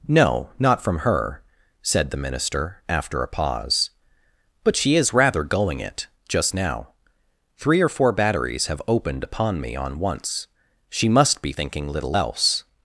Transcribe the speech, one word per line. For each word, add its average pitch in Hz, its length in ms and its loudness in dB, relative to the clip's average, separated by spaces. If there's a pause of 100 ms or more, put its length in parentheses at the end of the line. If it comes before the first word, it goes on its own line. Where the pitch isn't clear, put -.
"No, 123 500 4
not 127 260 2
from 87 160 0
her," 67 440 -2 (400)
said 73 260 0
the 65 80 -6
Minister, 69 720 -6
after 73 320 -4
a 62 60 -4
pause. - 640 -4 (720)
"But 220 120 2
she 139 200 2
is 156 180 2
rather 120 300 4
going 85 360 0
it, - 280 -10 (200)
just - 260 0
now. 82 360 -4 (680)
Three 160 220 2
or 170 100 4
four 127 220 2
batteries 92 540 0
have 76 220 -4
opened 73 360 0
upon 104 380 -2
me 58 140 -6
on 67 240 -6
once. - 480 -6 (420)
She - 180 0
must 131 360 4
be 71 100 -4
thinking 73 380 -6
little 73 280 -2
else." - 520 0 (180)